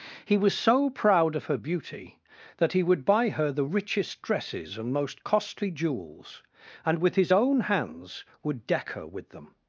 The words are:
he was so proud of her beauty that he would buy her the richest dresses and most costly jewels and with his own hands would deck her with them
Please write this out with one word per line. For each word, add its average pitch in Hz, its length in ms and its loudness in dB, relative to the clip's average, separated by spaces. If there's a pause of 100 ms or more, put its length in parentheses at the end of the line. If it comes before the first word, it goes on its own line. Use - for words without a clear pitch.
(240)
he 208 120 4
was 196 200 2
so 269 320 4
proud 175 460 4
of - 100 -4
her 143 120 0
beauty 127 640 -8 (380)
that 165 160 2
he 185 100 2
would 165 220 2
buy 214 240 4
her 147 220 0
the 135 140 0
richest 196 600 -4
dresses 104 540 -4
and 117 160 -4
most 143 320 -4
costly - 460 -2
jewels 120 720 -6 (420)
and 160 160 0
with 175 140 2
his 185 180 4
own 247 300 4
hands - 640 -4 (180)
would 143 240 -4
deck - 240 -2
her 82 160 -8
with 90 240 -12
them 76 240 -18 (140)